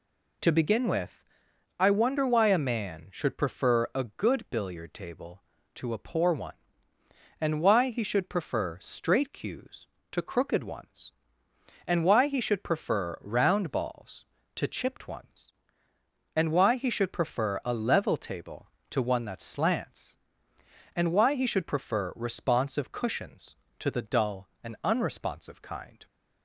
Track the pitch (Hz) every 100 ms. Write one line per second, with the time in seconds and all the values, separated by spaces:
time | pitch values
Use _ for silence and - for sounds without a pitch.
0 | _ _ _ _ 170 156 156 220 247 110
1 | 90 _ _ _ _ _ _ - 196 202
2 | 240 277 269 233 220 180 135 117 101 80
3 | 92 - 139 - 139 - 127 120 117 131
4 | 123 - 214 262 - 117 98 85 82 -
5 | 90 87 85 92 _ _ _ - 123 113
6 | - 160 175 147 82 - _ _ _ _
7 | _ _ - _ 156 151 175 226 262 226
8 | 214 202 180 180 - 117 90 85 - -
9 | - 202 294 - 104 78 - - - _
10 | _ - - - - 196 107 69 - -
11 | - _ _ _ _ _ - - - 175
12 | 165 214 285 269 - 202 - 160 - 107
13 | 87 - 101 120 143 202 170 98 71 -
14 | - - - _ _ - 143 - 254 -
15 | - 123 - - - _ _ _ _ _
16 | _ _ _ - 165 165 196 247 262 -
17 | 190 - 160 - 107 98 123 120 110 160
18 | 202 160 - 92 85 78 - _ _ 143
19 | 123 123 113 92 - - 165 147 - -
20 | - - _ _ _ _ _ - - -
21 | 175 175 247 277 254 190 - 147 - 107
22 | 90 95 117 - - 123 139 - 131 -
23 | 240 - 85 - - - _ _ 143 127
24 | 110 120 107 98 - _ 117 110 160 247
25 | 175 - - 76 - - - 73 - -
26 | - _ _ _